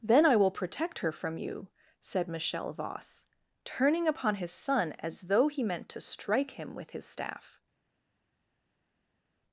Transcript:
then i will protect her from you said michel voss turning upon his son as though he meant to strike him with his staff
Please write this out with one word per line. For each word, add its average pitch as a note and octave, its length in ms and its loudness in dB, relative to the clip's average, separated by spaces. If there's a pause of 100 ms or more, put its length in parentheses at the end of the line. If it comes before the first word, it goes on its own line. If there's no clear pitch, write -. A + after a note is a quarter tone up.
then A#3+ 220 8
i C#4 100 8
will G3 160 6
protect C#4+ 480 -4
her E3 120 0
from E3 260 -6
you E3+ 340 -8 (320)
said F3 280 0
michel E3 440 -4
voss - 540 -4 (380)
turning D#4+ 420 2
upon A#3 300 0
his F3+ 160 -2
son G#3 480 0
as E3 220 -4
though G#3 260 4
he D4 140 -4
meant F#3+ 260 -4
to D3 120 -8
strike C4+ 500 -2
him - 240 -10
with - 160 -10
his - 140 -6
staff - 560 -6 (1900)